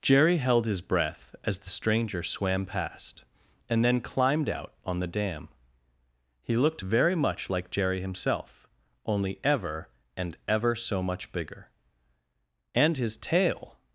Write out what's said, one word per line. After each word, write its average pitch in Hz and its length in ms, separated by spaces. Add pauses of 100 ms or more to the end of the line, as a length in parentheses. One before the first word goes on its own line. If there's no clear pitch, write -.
Jerry 156 360
held 123 280
his 101 160
breath 82 600
as 101 160
the - 100
stranger 110 540
swam 95 420
past - 580 (460)
and 113 160
then 123 160
climbed 135 480
out 76 240 (120)
on 90 160
the 90 60
dam. 85 420 (920)
He 113 160
looked 151 260
very 127 340
much 127 340
like 92 220
Jerry 92 320
himself, 95 680 (380)
only 98 360
ever 92 460 (280)
and 87 200 (100)
ever 110 300
so 95 260
much 92 300
bigger. 87 380 (1040)
And 147 240
his 117 180
tail! - 600 (160)